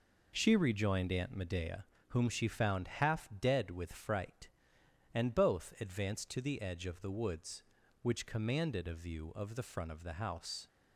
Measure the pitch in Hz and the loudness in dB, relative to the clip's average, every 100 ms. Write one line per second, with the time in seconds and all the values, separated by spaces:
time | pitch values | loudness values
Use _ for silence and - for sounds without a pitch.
0 | _ _ _ - - 220 151 104 107 95 | _ _ _ 2 6 8 6 4 4 4
1 | 92 90 90 98 87 92 82 92 - _ | 4 2 0 -4 -2 -2 -2 -6 -12 _
2 | _ 120 120 - 113 - 107 95 92 - | _ 2 2 2 -2 2 2 2 -2 0
3 | 147 160 - 98 123 135 90 90 85 - | 2 2 -6 -2 2 2 0 -6 -8 -8
4 | - 101 90 _ - _ _ _ _ _ | -2 -2 -2 _ -20 _ _ _ _ _
5 | _ 117 123 117 196 90 - - 101 92 | _ -2 2 4 4 4 -6 -10 -8 -2
6 | 98 104 - - 131 143 98 87 92 82 | -2 -2 -6 -6 -4 -4 -4 -4 -6 -6
7 | 98 101 113 80 - - _ _ _ _ | -6 -2 -2 -2 -8 -14 _ _ _ _
8 | 123 117 - 113 110 139 143 104 85 82 | 0 0 -2 -2 0 0 0 -2 -4 -6
9 | 87 80 80 104 104 113 - - 82 78 | -6 -6 -6 -6 -6 -6 -6 -6 -6 -6
10 | 85 80 98 85 - - - _ _ | -8 -4 -4 -4 -8 -10 -10 _ _